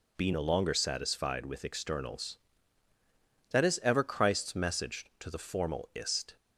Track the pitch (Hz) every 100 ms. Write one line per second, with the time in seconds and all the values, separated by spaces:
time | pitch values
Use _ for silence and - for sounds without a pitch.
0 | _ - 92 82 76 87 92 71 - 65
1 | 60 - 69 65 65 67 - - - 76
2 | 62 - - - _ _ _ _ _ _
3 | _ _ _ _ _ 131 175 - 123 123
4 | 131 - 104 98 - 92 87 - 67 -
5 | - _ - 82 - 95 85 71 - -
6 | - - - - _